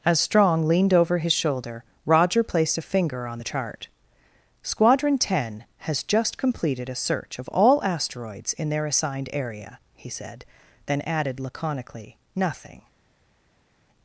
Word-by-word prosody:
As 170 -2 +4
Strong 175 -7 +4
leaned 185 +4 +4
over 175 0 +4
his 170 0 +2
shoulder, 125 -7 -2 0.2
Roger 175 +8 +5
placed 165 -7 +1
a - - -3
finger 155 -9 -2
on 120 0 -8
the 120 - -11
chart. 115 - -6 0.7
"Squadron 270 +5 +4
Ten 120 - -1 0.2
has 155 -4 -3
just 220 +1 +1
completed 145 - -2
a 130 - -7
search - - -3
of 125 - -10
all 250 +10 +5
asteroids 120 - -3
in 155 -2 -5
their 150 0 -1
assigned 135 -2 0
area," 120 -7 -7
he - - -15
said, - - -10 0.4
then 145 0 -1
added 150 -5 -3
laconically, 130 -5 -8 0.2
"Nothing." 185 -5 -4
155 Hz, 140 wpm, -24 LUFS, 130-180 Hz, 0.7 s, Roger